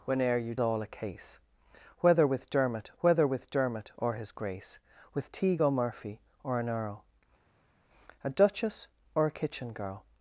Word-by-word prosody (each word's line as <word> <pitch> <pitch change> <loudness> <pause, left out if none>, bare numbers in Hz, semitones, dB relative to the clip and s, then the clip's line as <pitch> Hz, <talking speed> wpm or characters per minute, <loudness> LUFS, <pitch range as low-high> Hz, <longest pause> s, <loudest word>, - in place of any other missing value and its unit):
Whene'er 130 -2 +2
you 115 -1 -4
all 115 -2 +2
a 110 - -7
case - - -7 0.6
Whether 170 -2 +7
with 135 -2 -3
Dermot 125 -6 0
Whether 170 -2 +6
with 130 -2 -4
Dermot, 125 -6 -1
or 120 0 -1
his 110 -2 -4
grace; 100 -3 -6 0.3
With 140 0 -5
Teague 185 -4 +3
O'Murphy, 120 -6 0 0.2
or 130 -3 -1
an 120 - -3
earl; 105 -3 -5 1.2
A 140 - -2
duchess, 205 - +3 0.3
or 155 0 +5
a - - -2
kitchen 145 -6 -5
girl. 100 -2 -9
125 Hz, 155 wpm, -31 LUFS, 110-150 Hz, 1.2 s, Whether